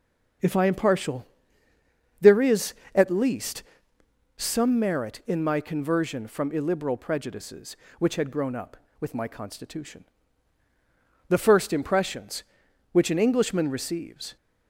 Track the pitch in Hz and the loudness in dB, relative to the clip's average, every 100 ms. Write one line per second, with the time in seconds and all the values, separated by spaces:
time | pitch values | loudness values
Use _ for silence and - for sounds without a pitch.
0 | _ _ _ _ 185 190 190 190 214 185 | _ _ _ _ 0 2 2 2 2 2
1 | - 123 - _ _ _ _ _ _ _ | -2 -8 -12 _ _ _ _ _ _ _
2 | _ _ 202 202 262 208 - - - 196 | _ _ 8 8 4 2 -2 -12 -2 2
3 | 190 185 262 123 - - - _ _ _ | 4 2 0 -2 -6 -10 -18 _ _ _
4 | _ _ _ - - 233 247 240 214 160 | _ _ _ -10 -4 0 2 2 2 0
5 | 110 - - 175 156 151 147 151 143 165 | -4 -10 -4 -2 0 -2 -2 -6 0 0
6 | 156 135 110 - 143 156 147 175 147 123 | 0 -6 -10 -6 -4 -2 -2 -2 -2 -4
7 | - 151 127 107 - 98 - - - - | -4 -6 -4 -12 -14 -16 -18 -20 -20 -4
8 | 170 170 143 135 135 123 92 - _ _ | -2 -2 -4 -4 -4 -6 -10 -18 _ _
9 | - 120 113 - 104 - - 160 147 - | -8 -6 -8 -8 -14 -14 -14 -12 -14 -20
10 | - _ _ _ _ _ _ _ _ _ | -20 _ _ _ _ _ _ _ _ _
11 | _ _ _ 175 - 202 - 156 131 190 | _ _ _ 2 6 4 4 -4 0 0
12 | 185 120 101 - - _ _ _ _ 180 | 0 -10 -12 -14 -14 _ _ _ _ 0
13 | 170 165 233 247 220 180 156 131 - 170 | 2 2 2 2 0 0 -2 -4 -6 -8
14 | 147 - - - _ _ | -8 -16 -18 -18 _ _